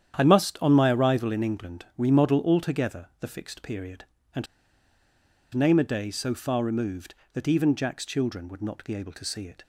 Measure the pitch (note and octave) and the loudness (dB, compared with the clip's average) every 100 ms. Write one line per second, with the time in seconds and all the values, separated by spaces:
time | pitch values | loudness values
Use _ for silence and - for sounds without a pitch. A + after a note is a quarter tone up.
0 | _ - C#3 F#3+ - - D3+ C#3+ C3+ A#2+ | _ 2 6 6 4 -2 4 6 4 4
1 | C3 C3 A2+ A2 A2 G#2 F2 E2+ - - | 2 2 -2 -2 -2 -4 -10 -16 -16 -4
2 | B2 C#3 C#3+ C#3+ E3 E3+ E3 D3 A#2+ F2+ | 4 4 6 2 2 0 0 -4 -4 -8
3 | F2 _ A#2+ - - - - G#2 F#2 F#2 | -20 _ -12 -12 -16 -18 -10 -10 -10 -16
4 | - _ _ C3+ - _ _ _ _ _ | -20 _ _ -10 -10 _ _ _ _ _
5 | _ _ _ _ _ B2+ D3 E3 C#3+ A2 | _ _ _ _ _ 0 4 4 2 -4
6 | G#2 - B2+ A#2 - B2 A#2 A2+ A2 F#2 | -6 -6 -6 -6 -2 -2 0 -2 -4 -6
7 | - - _ B2+ C#3 D#3+ D3+ B2+ C3 - | -14 -20 _ -6 -2 2 2 0 -4 -6
8 | - C#3+ B2 F#2+ F2 F#2+ G#2 - - G#2 | -8 -4 -4 -6 -14 -8 -8 -8 -8 -8
9 | F#2 - - - F#2 E2+ | -8 -12 -12 -10 -14 -16